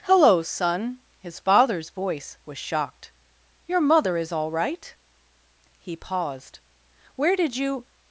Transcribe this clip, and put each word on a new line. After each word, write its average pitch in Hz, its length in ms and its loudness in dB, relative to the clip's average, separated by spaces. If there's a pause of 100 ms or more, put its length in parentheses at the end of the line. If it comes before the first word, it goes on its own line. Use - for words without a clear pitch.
"Hello, 294 360 6
son." 190 560 -4 (220)
His 175 200 -14
father's 202 520 2
voice 185 520 -8
was 147 140 -14
shocked. - 540 -6 (560)
"Your 359 120 0
mother 277 380 2
is 165 140 -4
all 156 180 -2
right." 175 460 -4 (840)
He 170 160 -10
paused. 160 640 -6 (560)
"Where 320 200 0
did 320 200 -2
you.... 269 300 -4 (240)